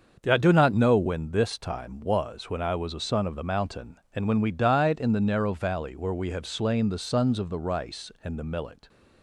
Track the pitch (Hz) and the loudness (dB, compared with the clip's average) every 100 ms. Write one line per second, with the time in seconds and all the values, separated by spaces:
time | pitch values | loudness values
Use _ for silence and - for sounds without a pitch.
0 | _ _ 123 127 165 170 143 104 120 117 | _ _ 2 4 6 8 6 6 6 6
1 | 90 85 78 92 113 - - 123 62 67 | 4 -2 -2 0 0 -2 -8 -8 -8 -8
2 | 78 104 73 - - 87 85 90 85 80 | 0 0 0 -10 -8 -4 -2 -2 -4 -6
3 | - 113 95 76 85 98 98 - 64 - | -2 0 0 -4 -4 -2 -2 -8 -14 -20
4 | _ - 101 110 107 85 117 135 156 160 | _ -4 0 2 0 2 2 4 2 0
5 | 123 107 104 104 104 92 95 92 71 65 | 0 2 2 2 0 -2 -4 -4 -6 -6
6 | 92 90 92 87 80 - 110 117 110 90 | -4 -2 -4 -4 -8 -4 0 2 0 -2
7 | - 123 127 107 90 85 87 90 64 - | -2 0 2 0 -2 -4 -4 -4 -6 -14
8 | - - 87 80 78 85 73 - - _ | -18 -12 -8 -6 -6 -6 -8 -14 -20 _
9 | _ _ | _ _